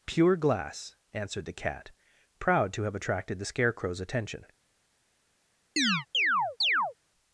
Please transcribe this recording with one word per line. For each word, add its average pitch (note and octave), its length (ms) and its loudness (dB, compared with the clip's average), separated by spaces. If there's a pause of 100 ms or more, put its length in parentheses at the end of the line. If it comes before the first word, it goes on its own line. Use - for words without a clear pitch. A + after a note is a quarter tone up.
"Pure F3 300 4
glass," A2+ 580 -2 (180)
answered G2+ 320 -6
the - 80 -8
cat, - 380 -6 (480)
proud C#3 340 2
to - 100 -4
have G#2 120 -2
attracted F#2+ 420 -4
the F#2+ 80 -8
Scarecrow's G2+ 560 -2
attention. G#2 460 -6 (2750)